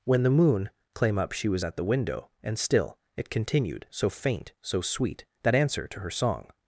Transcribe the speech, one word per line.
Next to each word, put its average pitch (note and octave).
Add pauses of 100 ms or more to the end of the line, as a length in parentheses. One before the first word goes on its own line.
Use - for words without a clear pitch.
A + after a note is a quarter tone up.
When B2+
the B2+
moon C3+ (240)
claim G#2+
up F#2
she -
was F#2
at E2+
the E2
window, G2 (140)
and A2
still - (200)
it -
continued, G#2+
so -
faint, -
so -
sweet, - (180)
that A#2
answer C#3
to -
her F#2
song. E2+ (200)